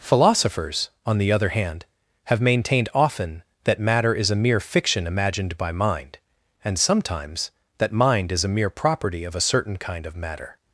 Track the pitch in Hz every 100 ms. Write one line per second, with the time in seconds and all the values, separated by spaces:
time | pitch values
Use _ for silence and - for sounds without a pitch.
0 | - 127 180 233 104 - 78 - - _
1 | - 107 101 104 101 110 92 80 - _
2 | _ _ - 117 123 123 - 131 113 135
3 | 147 - 87 82 _ _ - 104 107 113
4 | 113 104 101 104 120 110 - 180 - 104
5 | 85 92 98 95 92 85 87 85 104 78
6 | 67 - _ _ _ _ 107 95 - 214
7 | - 85 73 80 - _ _ _ 104 110
8 | 131 113 90 90 95 104 101 - 151 160
9 | 104 85 85 90 - 131 - 95 - 87
10 | 82 85 82 76 - - _